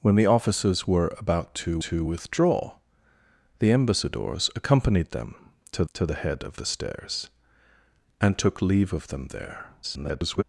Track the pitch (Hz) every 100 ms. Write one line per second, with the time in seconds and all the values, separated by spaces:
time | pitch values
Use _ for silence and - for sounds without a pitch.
0 | 107 101 104 113 - - 104 90 - 90
1 | 85 - 101 85 - - - 82 - 85
2 | 80 85 - - 175 - - - _ _
3 | _ _ _ _ _ _ 107 123 123 101
4 | - - 50 - - - - 139 - 95
5 | 78 - 57 - - _ - - 82 -
6 | 82 76 80 71 - - - - - -
7 | - - - _ _ _ _ _ _ _
8 | _ _ 101 98 101 - 95 98 98 80
9 | - 69 67 50 - - - _ - 69
10 | 71 69 82 -